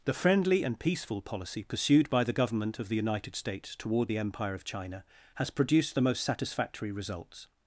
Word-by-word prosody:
The 135 Hz, -, +1 dB
friendly 185 Hz, +5 st, +4 dB
and 120 Hz, -4 st, -3 dB
peaceful 150 Hz, -, -2 dB
policy 100 Hz, +1 st, -7 dB
pursued 150 Hz, +8 st, +5 dB
by 125 Hz, -3 st, +4 dB
the 120 Hz, 0 st, -1 dB
Government 115 Hz, -3 st, 0 dB
of 115 Hz, -5 st, -6 dB
the 110 Hz, -, 0 dB
United 110 Hz, -1 st, -2 dB
States -, -, -6 dB
toward 115 Hz, +2 st, -1 dB
the 110 Hz, -, -1 dB
Empire 105 Hz, -1 st, -3 dB
of 95 Hz, -, -9 dB
China 95 Hz, -1 st, -8 dB, 0.3 s
has -, -, -2 dB
produced 150 Hz, +3 st, +3 dB
the 135 Hz, -, +3 dB
most 130 Hz, -1 st, +2 dB
satisfactory 105 Hz, -1 st, -3 dB
results. 100 Hz, -1 st, -9 dB
115 Hz, 190 wpm, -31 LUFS, 105-140 Hz, 0.3 s, pursued